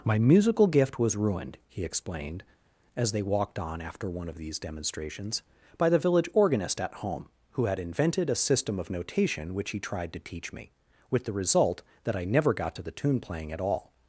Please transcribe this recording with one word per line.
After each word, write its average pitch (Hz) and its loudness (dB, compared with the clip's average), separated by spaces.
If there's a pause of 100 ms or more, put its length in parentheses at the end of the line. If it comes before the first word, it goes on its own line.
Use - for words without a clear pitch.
"My 110 2
musical 202 6
gift 143 2
was 113 2
ruined," 101 -2
he 92 -6
explained, 80 -6 (520)
as 117 0
they 104 -2
walked 98 -2
on 82 -6
after 82 -8
one 87 -6
of 82 -10
these 78 -8
demonstrations, 78 -8 (360)
"by 165 4
the 165 6
village 175 4
organist 131 2
at 92 -4
home, 90 -6 (220)
who 120 0
had 95 0
invented 143 0
a - 0
system 107 0
of 87 -8
notation 87 -2
which 98 -4
he 104 -6
tried 87 -6
to 82 -8
teach - -10
me, - -16 (380)
with 123 0
the 101 -4
result 95 2 (200)
that 107 -2
I 90 -4
never 131 4
got 82 -4
to - -12
the - -10
tune 139 0
playing 80 -8
at 82 -8
all. 95 -2 (160)